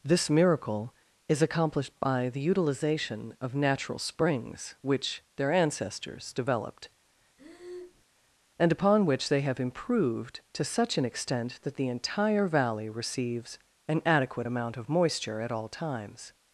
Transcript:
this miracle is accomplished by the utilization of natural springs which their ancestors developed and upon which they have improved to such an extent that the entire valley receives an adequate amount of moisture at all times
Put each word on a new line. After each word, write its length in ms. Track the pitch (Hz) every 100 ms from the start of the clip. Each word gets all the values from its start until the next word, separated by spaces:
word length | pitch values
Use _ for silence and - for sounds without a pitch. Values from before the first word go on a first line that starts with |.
this 280 | 139 175 -
miracle 640 | 151 180 156 - 104 120 _ _ _ -
is 140 | 151
accomplished 500 | 156 170 160 151 135 _
by 300 | 135 131 123
the 120 | 131
utilization 960 | 147 190 156 131 151 156 - 107 113 -
of 140 | 127
natural 460 | 139 143 135 - -
springs 760 | - - 165 135 117 - - -
which 420 | 135 131 - - _
their 160 | - 139
ancestors 840 | 180 160 - 101 - - - -
developed 560 | - 127 120 104 - - _ _ _ _ _ 302 349 359 359 359 _ _ _ _ _ _ -
and 140 | 170
upon 340 | 160 196 214 180
which 220 | 131 -
they 140 | 143
have 180 | 143 127
improved 800 | 127 - - 240 139 113 117 - _
to 100 | -
such 340 | 151 - 233 -
an 60 |
extent 580 | 123 - - 123 120 -
that 140 | 143 131
the 100 | 131
entire 640 | 120 - - 208 208 196
valley 400 | 156 123 107 110
receives 720 | 113 113 - 120 120 117 - _ _ -
an 160 | 160
adequate 440 | 165 156 131 - 117
amount 320 | 123 117 117
of 100 | 113
moisture 540 | 160 170 - - 107
at 100 | 117
all 160 | 117 110
times 640 | - 165 123 104 113 - _ _